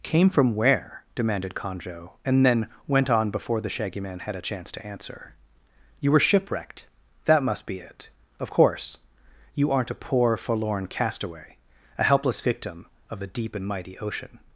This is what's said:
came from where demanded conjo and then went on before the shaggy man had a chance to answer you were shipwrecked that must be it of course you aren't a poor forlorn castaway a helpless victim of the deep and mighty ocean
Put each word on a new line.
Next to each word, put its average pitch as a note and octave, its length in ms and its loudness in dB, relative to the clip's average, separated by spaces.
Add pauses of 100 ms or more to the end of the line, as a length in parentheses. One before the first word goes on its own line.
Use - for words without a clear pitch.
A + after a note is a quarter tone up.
came F3+ 280 4
from B2+ 240 4
where A2+ 480 0 (100)
demanded G2+ 400 -2
conjo F2+ 600 -10 (120)
and C3 200 4
then A#2 220 2 (200)
went C3+ 220 2
on A2 200 2
before A2 320 -2
the G2+ 80 -4
shaggy G2+ 300 -6
man F#2+ 200 -8
had G2+ 160 -6
a F#2 60 -8
chance F#2 300 -8
to - 140 -12
answer - 500 -10 (640)
you C#3 120 2
were D3 80 8
shipwrecked - 680 0 (380)
that D#3 180 6
must A#2 240 -2
be F#2+ 120 -6
it - 300 -16 (300)
of C3+ 100 -4
course - 480 4 (560)
you C#3+ 180 2
aren't C3 200 0
a A#2 40 -4
poor A#2+ 420 2
forlorn G#2+ 500 -2
castaway - 720 -6 (400)
a - 60 0
helpless C#3 380 2
victim F2 460 -4 (220)
of G#2 100 -10
the G2 80 -8
deep A2 280 -6
and G2 120 -6
mighty F#2 320 -8
ocean - 400 -8 (160)